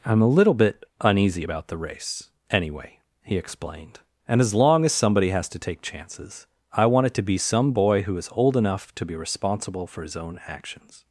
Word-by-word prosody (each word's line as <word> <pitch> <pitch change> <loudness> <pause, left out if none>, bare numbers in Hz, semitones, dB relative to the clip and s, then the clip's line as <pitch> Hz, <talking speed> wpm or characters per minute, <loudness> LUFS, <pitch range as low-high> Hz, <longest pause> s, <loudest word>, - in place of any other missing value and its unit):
"I'm 110 -1 +3
a 110 - +6
little 200 - +6
bit 110 -8 +1 0.2
uneasy 100 -5 +2
about 80 -1 -7
the 80 - -9
race, 80 - -8 0.2
anyway," 75 -4 -3 0.2
he - - -3
explained, - - -11 0.3
"and 120 +1 +3
as 115 -5 +2
long 155 +8 +5
as 155 - +3
somebody 100 -4 +3
has 95 -2 -3
to - - -12
take - - -8
chances - - -13 0.3
I 105 - +3
want 130 +3 +4
it 125 - -5
to - - -1
be 95 -1 -1
some 115 +8 +2
boy 100 -3 +2
who 100 -2 -5
is 85 - -8
old 130 +4 +2
enough 100 -5 -1
to - - -7
be 85 - -9
responsible 95 +2 -5
for 85 - -12
his 75 -1 -11
own 85 +2 -11
actions. - - -14
100 Hz, 205 wpm, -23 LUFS, 90-120 Hz, 0.3 s, a